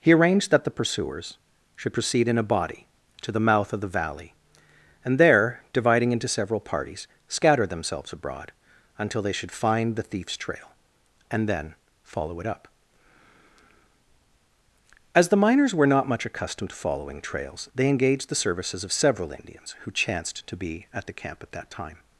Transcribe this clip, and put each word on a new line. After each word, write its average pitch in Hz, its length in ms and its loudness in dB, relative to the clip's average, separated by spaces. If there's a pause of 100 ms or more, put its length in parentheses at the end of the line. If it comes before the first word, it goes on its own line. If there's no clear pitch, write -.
He 160 100 6
arranged 170 380 6
that 151 140 4
the - 80 -4
pursuers 80 680 -6 (380)
should - 180 -6
proceed 117 380 0
in 117 80 2
a 117 60 2
body 104 440 -2 (340)
to - 120 -8
the 110 60 0
mouth 107 340 4
of 104 80 -4
the 104 60 -4
valley, 80 460 -4 (720)
and 131 160 0
there, 120 400 6 (140)
dividing 120 400 4
into 120 160 -2
several 107 320 -2
parties, - 460 -6 (200)
scatter 139 400 4
themselves 82 460 -8
abroad 69 400 -12 (440)
until 107 240 -4
they 98 120 -2
should - 180 -8
find 113 460 0
the 107 60 -4
thief's - 340 -8
trail - 360 -12 (560)
and 110 180 -2
then 80 280 -4 (300)
follow 82 340 -8
it 87 80 -8
up. - 220 -10 (2500)
As 175 160 6
the 208 80 6
miners 233 380 4
were 147 120 6
not 139 200 4
much 120 180 -2
accustomed - 440 -8
to - 60 -14
following 71 440 -6
trails, - 560 -10
they 131 140 2
engaged 135 400 0
the 151 60 -4
services 92 500 -4
of 90 80 -6
several 98 400 0
Indians - 480 -18
who - 100 -10
chanced - 560 -6
to - 80 -10
be 87 380 -8
at - 160 -10
the - 60 -12
camp - 280 -12
at - 120 -18
that - 180 -14
time. 78 280 -12 (220)